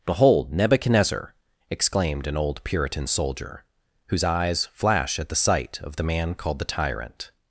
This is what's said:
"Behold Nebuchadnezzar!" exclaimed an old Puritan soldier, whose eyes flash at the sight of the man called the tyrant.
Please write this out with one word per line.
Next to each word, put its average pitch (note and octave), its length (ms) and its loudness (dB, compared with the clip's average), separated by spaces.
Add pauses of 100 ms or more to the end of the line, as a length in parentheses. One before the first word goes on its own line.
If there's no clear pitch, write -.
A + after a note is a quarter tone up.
"Behold F2+ 460 6
Nebuchadnezzar!" A2 800 2 (360)
exclaimed D2+ 580 -2
an D2+ 100 -2
old D2 260 -2
Puritan C#2+ 440 -2
soldier, - 560 -4 (440)
whose E2+ 160 0
eyes F2 500 0
flash G#2 460 0
at - 100 -8
the - 60 -6
sight - 480 0
of C#2+ 120 -10
the D#2+ 80 -4
man E2 320 -2
called D#2 240 -4
the - 60 -4
tyrant. - 640 -6 (200)